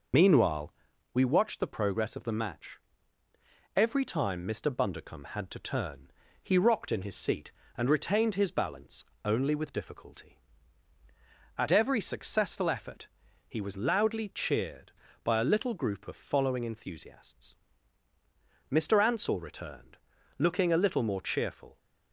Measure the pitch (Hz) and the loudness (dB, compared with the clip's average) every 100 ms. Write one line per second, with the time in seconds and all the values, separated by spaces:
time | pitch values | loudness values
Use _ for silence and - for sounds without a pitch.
0 | _ 139 196 143 92 76 76 _ _ _ | _ 6 8 8 6 2 -6 _ _ _
1 | _ 127 127 160 214 - - - 104 98 | _ 0 4 4 2 -4 -6 0 0 2
2 | 107 107 113 110 107 78 - - _ _ | -2 -4 -4 -4 -4 -8 -18 -20 _ _
3 | _ _ _ _ _ _ _ - 226 277 | _ _ _ _ _ _ _ 2 2 2
4 | 262 170 107 90 90 110 - 135 113 82 | -2 0 0 -2 -4 -2 -2 0 -2 -2
5 | - 76 71 104 98 95 - 135 87 71 | -10 -12 -8 -8 -8 -10 -4 -4 -4 -8
6 | 69 _ _ _ - 185 208 226 - 107 | -18 _ _ _ 0 2 4 0 0 -4
7 | 95 - - 90 - _ - - 123 147 | -2 -4 -2 -2 -6 _ -16 -4 0 0
8 | - 208 226 196 202 - 87 69 67 - | 2 0 0 0 -2 0 -4 -6 -12 -12
9 | - _ 104 113 139 147 151 104 - - | -12 _ 0 0 2 -2 -2 -6 -8 -16
10 | - - - - _ - _ _ _ _ | -16 -18 -20 -20 _ -20 _ _ _ _
11 | - _ - - - - 123 185 226 254 | -20 _ -20 -20 -14 -4 2 4 4 0
12 | - 117 - - 202 - 175 127 - - | -2 -4 -2 0 -2 -2 -2 -2 -8 -14
13 | - _ _ _ _ 110 101 95 123 185 | -18 _ _ _ _ -6 -4 -2 0 2
14 | 220 220 104 - - 127 87 69 - _ | 0 -2 -6 -6 0 0 0 -8 -20 _
15 | - - - 113 123 208 254 202 120 101 | -20 -6 0 2 2 0 -2 -2 -2 -2
16 | - - - 143 135 127 117 110 - 80 | -8 -14 -2 0 0 -2 -4 -6 -10 -10
17 | - - - - - - _ _ _ _ | -14 -18 -20 -18 -20 -20 _ _ _ _
18 | _ _ _ _ _ _ _ 147 - 214 | _ _ _ _ _ _ _ 0 4 4
19 | 220 233 - 98 80 - 80 65 - - | 4 2 -2 -2 -4 -10 -10 -10 -18 -20
20 | _ _ _ - 165 165 180 165 190 143 | _ _ _ -2 -2 2 2 2 2 2
21 | 110 95 - - 107 - - - _ _ | 0 -2 -4 -2 -4 -6 -20 -20 _ _
22 | _ | _